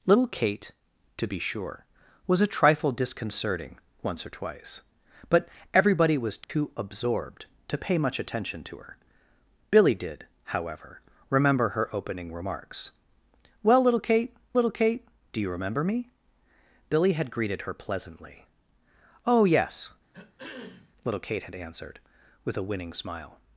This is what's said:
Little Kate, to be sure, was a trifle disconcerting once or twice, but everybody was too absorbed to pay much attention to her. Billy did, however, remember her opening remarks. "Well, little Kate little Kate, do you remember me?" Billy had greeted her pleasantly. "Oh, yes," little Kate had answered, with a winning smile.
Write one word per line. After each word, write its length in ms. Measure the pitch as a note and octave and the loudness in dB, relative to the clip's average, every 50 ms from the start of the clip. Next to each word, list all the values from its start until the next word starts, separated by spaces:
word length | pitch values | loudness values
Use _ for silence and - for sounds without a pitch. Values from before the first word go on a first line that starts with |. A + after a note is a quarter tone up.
| _ | _
Little 180 | F#3 G3 A#3+ B3+ | 6 6 6 6
Kate, 460 | B3 - - A#2+ G#2 G2+ - - - _ _ _ _ _ _ _ _ _ | 0 0 0 0 0 0 -4 -10 -16 _ _ _ _ _ _ _ _ _
to 100 | - A#2 | -4 -4
be 100 | G#2 G2+ | -4 -4
sure, 480 | E2+ - - - G#2+ F#2+ - - - _ _ _ _ _ _ _ _ _ | -6 -6 -6 -6 -6 -6 -8 -10 -12 _ _ _ _ _ _ _ _ _
was 160 | - F3+ F3 | 0 2 2
a 60 | G#3 | 2
trifle 440 | G3+ - - - D3 D#3 - - D3 | 0 4 6 6 6 6 6 0 -2
disconcerting 840 | A#2+ - - - - - A2 A2 - - - G#2+ F#2+ E2 D2+ C2 F2+ - _ _ _ _ | 0 0 -2 -2 -2 -6 -6 -4 -4 -4 -2 -2 -2 -4 -6 -12 -16 -20 _ _ _ _
once 240 | - G2 F2 D#2+ - | -6 -6 -6 -4 -8
or 60 | - | -12
twice, 500 | - - F#2 E2+ D2 - - - - - _ _ _ _ _ _ _ - - - | -10 -8 -8 -8 -8 -10 -14 -14 -14 -14 _ _ _ _ _ _ _ -20 -2 2
but 180 | - E3+ - - - - - - - | 2 2 2 0 -20 -20 -20 2 2
everybody 420 | F#3+ F3 G#3 F#3+ D#3 E3 D#3+ D#3 | 4 6 6 4 6 4 4 4
was 220 | C3+ A#2 A2 - - | 0 0 -4 -4 -6
too 320 | - - - D#3 D3 - _ | -10 -4 -2 -2 -2 -2 _
absorbed 720 | - G#2 G2 - - - A#2+ A#2 G2 D2 - - - - _ _ _ _ | -8 -8 -6 -6 -4 -2 0 0 -2 -4 -6 -14 -18 -20 _ _ _ _
to 100 | - - | -6 -6
pay 220 | C#3+ - - F#3 E3 | -6 -2 0 0 0
much 200 | D3 B2+ - - | 0 0 -2 -4
attention 440 | - - - A2+ G2 - - E2+ D#2+ | -6 -4 -4 -6 -6 -6 -10 -10 -12
to 140 | - - | -12 -14
her. 200 | - G1+ - - _ _ _ _ _ _ _ _ _ _ _ _ _ _ _ | -14 -14 -18 -20 _ _ _ _ _ _ _ _ _ _ _ _ _ _ _
Billy 240 | - G#3+ G3 D3 A2 | 6 6 8 6 4
did, 320 | F2+ F#2 E2 D2+ - - _ _ _ _ | 2 -4 -10 -10 -12 -16 _ _ _ _
however, 560 | - - F#2+ E2+ E2+ D#2+ - - C#2+ - - _ _ _ _ _ _ | -4 -4 -4 -4 -4 -8 -10 -14 -20 -20 -20 _ _ _ _ _ _
remember 400 | C3+ C3+ C#3+ C#3+ C#3 B2+ A#2+ G2+ | 2 4 4 4 4 4 2 0
her 240 | - A#2 A2 - - | 0 -2 -4 -2 -4
opening 400 | G2+ - - F#2+ F2+ F2 E2+ E2 | -6 -4 -4 -8 -8 -8 -10 -10
remarks. 580 | E2+ F2+ F#2+ F2 - - _ - - - - _ _ _ _ _ _ _ _ _ _ _ _ _ _ | -8 -6 -6 -6 -6 -8 _ -6 -6 -6 -6 _ _ _ _ _ _ _ _ _ _ _ _ _ _
"Well, 220 | - G#3 A#3+ C4 B3+ | 4 6 6 6 6
little 160 | B3 A#3+ A3+ | 4 2 2
Kate 360 | - - A3+ A3+ A#3 - _ _ _ _ - | 2 2 2 2 2 -2 _ _ _ _ 0
little 160 | B3 A#3 A3+ | 2 2 2
Kate, 360 | A#3 - A3+ A3+ A#3 B3 _ _ _ _ _ _ - | 0 2 2 2 2 -2 _ _ _ _ _ _ -4
do 80 | A2 | -2
you 80 | G2+ F#2 | -2 -2
remember 340 | F2+ F2 F#2+ G2 A2+ C#3 D#3 | -2 -4 -4 -2 -2 0 0
me?" 260 | F#3+ A3 B3 A#3+ _ _ _ _ _ _ _ _ _ _ _ _ _ _ _ _ _ | 0 -2 -2 -6 _ _ _ _ _ _ _ _ _ _ _ _ _ _ _ _ _
Billy 240 | D3+ D#3 F3 G3 | 0 2 2 2
had 180 | E3+ D3+ D#3 A#2+ | 2 0 -4 -4
greeted 320 | - A#2+ A2+ G2+ G2 E2+ | -4 -4 -2 -2 -4 -4
her 120 | - G2 F2 | -6 -10 -10
pleasantly. 720 | - - - G2 F#2 - F#2 E2 D2+ D#2+ C#2+ C#2 - _ _ _ _ _ _ _ _ _ _ _ _ _ _ _ _ _ | -10 -6 -6 -6 -6 -6 -10 -16 -18 -20 -20 -20 -20 _ _ _ _ _ _ _ _ _ _ _ _ _ _ _ _ _
"Oh, 180 | B3 B3 A#3 G#3+ | 2 4 6 6
yes," 480 | F#3 D#3+ B2+ F2 - - - - - - _ _ _ _ - - _ _ _ C4 C4+ C4 B3+ - - - - - _ _ _ _ | 6 6 4 2 0 -4 -8 -8 -10 -12 _ _ _ _ -20 -20 _ _ _ -16 -16 -14 -14 -16 -16 -18 -20 -20 _ _ _ _
little 160 | B2 G#2 F#2 | -6 -6 -6
Kate 240 | - - A2+ G2 - | -6 -6 -6 -6 -6
had 100 | - F#2+ | -10 -12
answered, 460 | F#2 F2 E2 E2 - - - - - _ _ _ _ _ _ _ _ _ | -12 -12 -12 -10 -12 -12 -14 -16 -20 _ _ _ _ _ _ _ _ _
with 140 | - F2 | -4 -4
a 120 | A2 F#2+ G2 | -4 -4 -4
winning 240 | G#2 F#2 F2 E2+ E2 | -4 -6 -6 -8 -8
smile. 460 | - - F#2 E2+ E2 D2+ - - _ _ _ _ | -8 -8 -8 -10 -10 -12 -16 -20 _ _ _ _